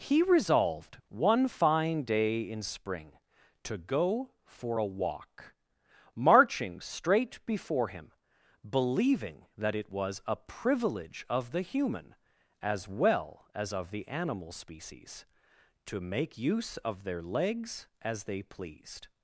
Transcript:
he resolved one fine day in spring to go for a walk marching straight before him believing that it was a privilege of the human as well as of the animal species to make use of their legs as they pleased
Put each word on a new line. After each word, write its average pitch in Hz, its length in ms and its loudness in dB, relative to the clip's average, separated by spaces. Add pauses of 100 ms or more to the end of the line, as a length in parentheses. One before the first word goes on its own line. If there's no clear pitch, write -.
he 302 220 4
resolved 135 720 4 (120)
one 220 380 4
fine 160 580 2
day 110 460 2
in 110 120 -6
spring 80 580 -8 (440)
to 110 120 -4
go 175 560 -2 (140)
for 117 340 -4
a 107 80 2
walk 95 720 -6 (580)
marching 139 680 6
straight - 680 0
before 147 420 0
him 85 240 -12 (500)
believing 131 960 0
that 107 160 0
it 107 160 -4
was 98 380 -4
a 110 80 0
privilege 180 920 -2
of 120 240 -2
the 175 80 0
human 165 560 -4 (440)
as 101 280 -2
well 98 680 0
as 107 180 -4
of 92 180 -4
the 107 180 -6
animal 120 420 -6
species - 720 -16 (600)
to 101 160 -6
make 98 360 -2
use 175 420 -2
of 101 260 -6
their 87 180 -4
legs 196 640 -4 (140)
as 110 240 -6
they 101 180 -6
pleased - 640 -14 (160)